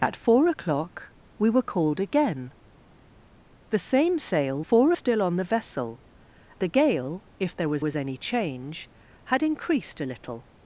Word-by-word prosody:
At - - +1
four 245 +7 +5
o'clock, 165 - -3 0.2
we 220 +2 +3
were 255 +2 +4
called 160 -9 -1
again. 195 - 0 1.2
The 215 - +2
same 295 - +2
sail 150 - -1
four 235 - +5
still 240 -11 +1
on 175 -2 +1
the 185 -1 -2
vessel, 130 - -3 0.6
the 185 - 0
gale, 185 - +1 0.2
if 185 -3 -3
there 170 -4 -2
was 150 0 -2
was 155 0 -2
any 135 -2 -4
change, 150 - -4 0.4
had 260 +3 +1
increased 310 - -1
a 145 - -3
little. 125 -1 -10
180 Hz, 150 wpm, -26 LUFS, -, 1.2 s, four